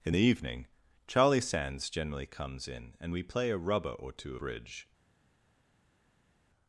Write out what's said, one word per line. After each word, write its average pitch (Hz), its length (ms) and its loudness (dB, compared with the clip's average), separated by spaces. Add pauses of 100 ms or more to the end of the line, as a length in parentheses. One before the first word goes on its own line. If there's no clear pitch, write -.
In 87 120 2
the 104 160 8
evening 64 400 0 (400)
Charlie 135 320 6
Sands 69 500 -2
generally 73 360 -4
comes 67 420 -8
in 60 320 -12
and 85 100 -6
we 87 140 -2
play 123 260 -2
a 104 60 0
rubber 87 360 0
or 65 200 -8
two 65 240 -10
bridge. 58 500 -8 (1800)